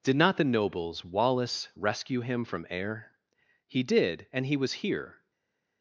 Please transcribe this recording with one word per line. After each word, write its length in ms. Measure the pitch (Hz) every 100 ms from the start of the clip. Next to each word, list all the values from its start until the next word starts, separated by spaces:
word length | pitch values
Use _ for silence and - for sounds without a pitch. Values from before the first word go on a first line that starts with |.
Did 120 | -
not 220 | 135 175 185
the 60 |
nobles 640 | 147 117 101 87 85 82
Wallace 640 | 85 92 120 127 123 - -
rescue 460 | - 104 104 - 127
him 240 | 120 123
from 220 | 117 87 82
Ayr?" 460 | 90 101 110 113 _ _ _ _ _ _
"He 160 | 131
did, 440 | 127 220 113 80 -
and 160 | 131 135
he 80 |
was 200 | 147 131
here." 500 | - 208 92 65 - _ _ _ _ _ _